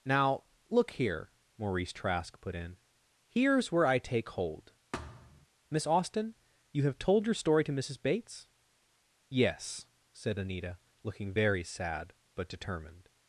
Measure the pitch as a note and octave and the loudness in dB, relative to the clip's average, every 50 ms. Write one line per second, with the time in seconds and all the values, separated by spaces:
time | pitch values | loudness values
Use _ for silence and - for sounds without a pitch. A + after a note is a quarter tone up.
0 | _ C3+ C3+ C#3 C#3 C3+ C3+ - _ _ _ _ _ _ G#3+ A#3+ A#3+ - - - | _ 2 2 2 4 2 0 -2 _ _ _ _ _ _ 2 2 2 2 -2 0
1 | C3 G2+ E2 D#2 - - _ _ _ _ _ - G#2+ G2+ F#2 F2+ F2+ - - - | 0 0 0 -2 -6 -12 _ _ _ _ _ -6 -2 0 0 0 -2 -4 -8 -4
2 | - G2+ F2+ F2 E2+ - - - - G2 F2 F2 E2+ F2 F#2 _ _ _ _ _ | -2 -2 0 -2 -2 -8 -16 -12 -10 -8 -8 -8 -10 -10 -12 _ _ _ _ _
3 | _ _ _ _ _ _ _ A#3 C4 C#4 C#4 C4 - - E3+ E3+ D#3+ C3 C3 B2+ | _ _ _ _ _ _ _ 2 4 4 4 2 2 2 2 4 4 4 4 2
4 | - - B2+ A#2 A2+ - - - F#2 D#2+ D#2 D2+ - - _ _ _ _ - - | 0 0 -2 -2 -2 -2 -4 -4 -4 -4 -4 -8 -14 -20 _ _ _ _ -12 -10
5 | - - - - - - - - - _ _ _ _ _ D3 D#3 - D3 C#3 F3+ | -10 -12 -16 -18 -20 -20 -20 -20 -20 _ _ _ _ _ -4 -2 0 2 2 2
6 | F3+ - - A3 G#3+ A3+ A3+ _ _ _ _ _ _ _ - D3 C3+ C#3+ C3 - | 0 0 -4 -4 -4 -4 -10 _ _ _ _ _ _ _ -2 0 0 0 0 0
7 | - - F#3+ A3+ G#3 - C#3+ - - D#3+ D#3 D#3+ D3+ D#3 C#3+ C3+ B2+ - C3+ - | 2 4 4 4 4 2 -2 0 2 4 4 4 4 2 -2 -4 -4 -6 -10 -4
8 | - C3 E3 A3+ - - - - - _ _ _ _ _ _ _ _ _ _ _ | 0 0 0 0 -4 -10 -18 -20 -20 _ _ _ _ _ _ _ _ _ _ _
9 | _ _ _ _ _ _ C3+ B2+ A#2+ F#2+ - - - - - - - _ _ _ | _ _ _ _ _ _ 2 4 4 4 2 -4 -12 -12 -12 -12 -14 _ _ _
10 | _ _ _ - - A#2 G2+ G2+ F#2+ F#2+ F#2 F2+ F2 F2+ F2+ - _ _ _ _ | _ _ _ -6 -6 -4 -2 -2 -4 -4 -4 -6 -6 -8 -10 -12 _ _ _ _
11 | - A2 - - G#2 G2 F#2+ A2 G#2+ G#2 G2+ F2+ E2+ - - - F2+ E2+ D#2+ D#2 | -10 -10 -8 -6 -8 -2 2 4 4 4 4 2 -2 -6 -8 -6 -4 -4 -4 -6
12 | D#2+ F2 - _ _ _ _ - F#2 - - - - - F#2 E2 D#2 E2 E2 F2 | -8 -12 -18 _ _ _ _ -8 -8 -8 -8 -10 -8 -8 -6 -8 -8 -12 -18 -20
13 | - _ _ _ _ | -20 _ _ _ _